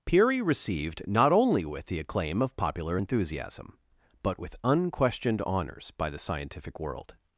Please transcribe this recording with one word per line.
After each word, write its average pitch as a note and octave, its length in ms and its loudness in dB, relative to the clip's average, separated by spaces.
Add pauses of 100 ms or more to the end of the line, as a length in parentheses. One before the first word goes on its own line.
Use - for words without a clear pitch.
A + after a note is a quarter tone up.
Peary B3 360 4
received E2 680 0
not A#2+ 240 6
only F#3 340 4
with D2 200 -8
the E2 140 -4
acclaim E2 420 -2
of C3 140 -2
popular E2 420 -2
enthusiasm E2+ 800 -4 (440)
but F#2+ 160 -2
with - 280 -10
unquestioned C3 760 2
honors F2+ 540 -4
by D#2 120 -2
the D2 100 -8
scientific - 580 -6
world. C#2+ 380 -8 (220)